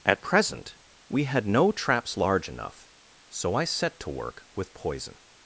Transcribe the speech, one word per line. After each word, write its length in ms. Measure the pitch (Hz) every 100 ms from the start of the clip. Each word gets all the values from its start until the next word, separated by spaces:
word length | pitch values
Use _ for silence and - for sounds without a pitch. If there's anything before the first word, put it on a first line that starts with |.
At 200 | 104 101
present 540 | - 185 - 58 - - - - -
we 160 | 131
had 200 | 139 131
no 260 | 107 110 190
traps 460 | - - 120 - -
large 320 | 90 95 -
enough, 400 | 60 - - - - - - _
so 240 | - 90
I 120 | 113
set 340 | 165 - 170 -
to 100 | -
work 380 | 65 60 - -
with 180 | - 92
poison. 460 | - 82 67 - - - -